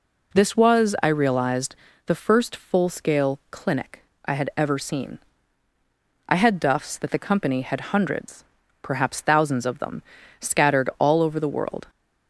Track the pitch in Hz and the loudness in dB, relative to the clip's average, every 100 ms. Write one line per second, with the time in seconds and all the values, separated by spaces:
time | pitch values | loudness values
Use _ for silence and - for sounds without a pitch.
0 | _ _ _ 185 202 - 226 233 214 196 | _ _ _ 2 2 4 6 6 2 0
1 | 151 151 139 127 127 127 131 - - _ | 0 2 2 2 0 -2 -4 -12 -20 _
2 | - 170 - 226 240 - - 185 180 - | -6 -4 2 2 2 -12 -2 0 0 -2
3 | - 147 139 135 _ - - 135 - - | -2 0 0 -4 _ -8 -4 -4 -6 -18
4 | _ _ - 139 135 - 147 139 - 143 | _ _ -6 -4 -4 -2 -2 -2 -4 -8
5 | 104 - _ _ _ _ _ _ _ _ | -8 -14 _ _ _ _ _ _ _ _
6 | _ _ - 180 233 180 143 143 - - | _ _ -2 2 4 4 0 0 -4 -10
7 | 143 156 - 202 147 131 135 131 - 202 | -6 -6 -2 -2 0 -4 -4 -8 -2 0
8 | 170 - - - _ _ _ _ - 131 | 0 -4 -8 -20 _ _ _ _ -8 -2
9 | 135 - - 156 156 127 123 123 - - | -2 -2 2 2 2 -2 -4 -6 -10 -10
10 | _ - - _ - - 147 139 127 - | _ -20 -20 _ -4 2 2 2 -2 0
11 | 147 165 160 156 151 - - - - _ | 2 2 0 -2 -4 -4 -6 -8 -14 _
12 | _ _ | _ _